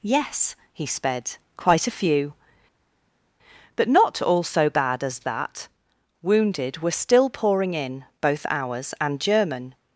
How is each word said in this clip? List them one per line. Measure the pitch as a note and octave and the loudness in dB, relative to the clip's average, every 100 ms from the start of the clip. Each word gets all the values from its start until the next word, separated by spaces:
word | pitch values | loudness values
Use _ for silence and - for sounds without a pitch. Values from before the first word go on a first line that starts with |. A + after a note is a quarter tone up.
"Yes," | G#3 C#4 C#4 - - - _ | 2 0 0 -4 -6 -6 _
he | - D3 | -8 -8
sped, | - C3+ B2+ - - _ - | -4 -4 -4 -8 -14 _ -2
"quite | F3+ E3 | 4 4
a | - | 2
few, | - F3+ D3 C#3+ - _ _ _ _ _ _ _ _ _ _ _ - _ - | -2 0 0 0 -10 _ _ _ _ _ _ _ _ _ _ _ -20 _ -4
but | G#3+ | 2
not | D4+ A4 - | 4 4 0
all | - F3 | 2 2
so | E3+ E3+ D3+ | 2 2 2
bad | D3 C3+ B2+ | 2 0 -2
as | C3+ B2 | -4 -6
that." | C3 A#2 - - - _ _ _ _ _ | -6 -6 -8 -10 -18 _ _ _ _ _
Wounded | E3+ G#3+ G#3+ F3+ C3 D#3 | 2 2 2 -2 -6 -4
were | E3 - | -4 -4
still | - B3 C4 | 4 4 4
pouring | - G#3+ F#3+ F#3 | 0 0 2 0
in, | E3 C3+ C3+ C3 _ | -2 -4 -8 -14 _
both | D3 D3+ - | 0 0 -4
ours | - B2+ A#2+ - - | -4 -4 -6 -8 -4
and | D3 C#3+ | -4 -2
German. | - G#3+ F#3 B2+ B2+ _ _ | 2 2 2 -4 -10 _ _